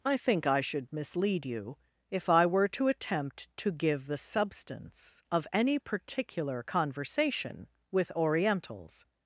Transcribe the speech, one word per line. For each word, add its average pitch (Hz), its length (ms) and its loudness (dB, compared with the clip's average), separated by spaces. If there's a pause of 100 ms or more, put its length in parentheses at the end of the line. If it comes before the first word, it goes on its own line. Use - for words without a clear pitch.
I 277 140 2
think 196 300 2
I 135 140 4
should 135 300 -4
mislead 175 540 -2
you 117 320 -6 (320)
if 190 180 -4
I 170 180 8
were 190 240 4
to 262 180 0
attempt - 680 -4
to - 140 -2
give 147 360 0
the 147 100 -2
substance - 1040 -6 (100)
of 165 220 0
any 254 260 2
particular 147 840 -4
conversation 147 1040 -2 (240)
with 185 240 2
Orientals. 160 920 0 (200)